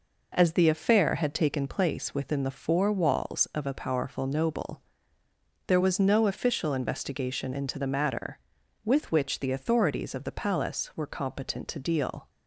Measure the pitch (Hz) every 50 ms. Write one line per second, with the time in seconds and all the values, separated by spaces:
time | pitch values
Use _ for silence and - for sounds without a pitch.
0 | _ _ _ _ _ _ - - 175 165 - - 170 156 156 - - - 226 214
1 | 160 - - 131 165 143 - - 165 143 - 147 139 139 - - 190 160 - 135
2 | - - - 139 139 - 151 139 135 135 - - - - 165 175 196 208 208 190
3 | 175 147 - - - - - - - - - 151 143 139 135 - - 135 131 127
4 | 127 131 - - 135 135 139 156 160 165 - - - - - - _ _ _ _
5 | _ _ _ _ _ _ _ _ _ _ _ _ _ - 185 180 180 190 185 -
6 | 196 190 208 220 226 202 185 - - 247 - - - 151 139 131 127 - 127 -
7 | - - 127 - 127 127 131 - - 135 123 135 139 131 - 131 139 131 135 139
8 | 151 143 120 - - - - _ _ _ _ _ _ _ _ _ _ 208 254 302
9 | - - - 151 135 - - - - 131 127 135 - - 233 240 214 151 - 120
10 | 117 - - 131 147 - - - - 208 190 156 117 - - - - - - -
11 | 151 - - - 143 131 131 - 127 - - 127 - - - 175 147 - 165 156
12 | 135 - - - - _ _ _ _